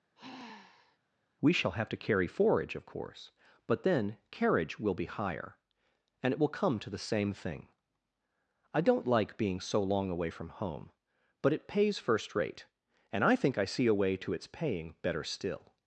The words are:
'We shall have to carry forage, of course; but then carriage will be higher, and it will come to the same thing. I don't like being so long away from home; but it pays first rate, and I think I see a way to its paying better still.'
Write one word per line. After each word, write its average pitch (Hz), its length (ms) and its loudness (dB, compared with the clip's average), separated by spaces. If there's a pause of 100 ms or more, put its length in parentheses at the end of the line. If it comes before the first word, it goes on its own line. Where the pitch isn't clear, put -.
(1400)
'We 147 100 6
shall 104 200 0
have 110 180 -4
to - 60 -2
carry 95 320 2
forage, 123 480 2
of - 80 -10
course; - 460 -12 (380)
but 117 160 0
then 113 340 2 (140)
carriage 135 480 2
will 101 160 0
be 85 100 -4
higher, - 520 -6 (640)
and 127 140 2
it - 60 -4
will 151 80 4
come 147 320 0
to - 100 -10
the 98 80 -6
same 101 340 0
thing. 80 360 -8 (1040)
I 147 60 2
don't 247 280 2
like 113 300 2
being 92 220 0
so - 220 0
long 98 280 2
away 85 220 0
from 82 160 -10
home; 82 420 -8 (520)
but 143 120 4
it - 140 -6
pays 202 320 0
first - 340 -2
rate, - 320 -2 (460)
and 101 120 0
I 220 120 4
think 139 200 0
I 101 100 2
see 127 200 0
a 110 80 6
way 95 220 2
to 92 180 -4
its - 140 -8
paying 85 520 -6
better 80 220 -2
still.' - 540 -8 (100)